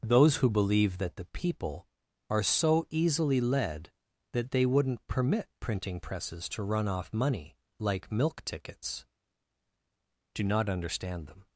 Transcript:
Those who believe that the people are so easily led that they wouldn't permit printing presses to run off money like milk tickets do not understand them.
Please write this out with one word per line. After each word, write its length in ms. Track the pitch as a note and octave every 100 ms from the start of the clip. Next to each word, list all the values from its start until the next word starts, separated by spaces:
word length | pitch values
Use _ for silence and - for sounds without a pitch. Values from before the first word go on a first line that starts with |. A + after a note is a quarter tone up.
Those 360 | A2 A#2+ D#3 -
who 120 | B2
believe 480 | G#2+ G2+ G#2 G#2 F#2
that 180 | F#2
the 100 | -
people 640 | F2+ - F3 - E2 D2+ - _ _ _ _
are 140 | G#2+
so 440 | G2+ - D#3+ D#3+ D#3+
easily 500 | D#3 E3 D3 D3+ C3+
led 500 | A#2+ C3+ F#2+ D#2 E2 _ _ _ _
that 180 | A#2+ B2
they 160 | B2+ B2+
wouldn't 400 | C3+ C3 B2 -
permit 420 | - B2+ G#3+ - _
printing 400 | - G2+ - F2+
presses 480 | - F2+ - E2+ -
to 120 | -
run 240 | G2+ G#2+ G#2
off 260 | F#2 -
money 440 | A2 C3+ G#2 D#2 _ _ _
like 340 | G#2 F#2+ -
milk 320 | A2 D3+ -
tickets 600 | - E2 - - - - - _ _ _ _ _ _ _ _ _ _ _ _ -
do 60 |
not 260 | G2+ G#2+ G2+
understand 580 | F#2 E2+ - F#2 F2+ D2+
them. 160 | - _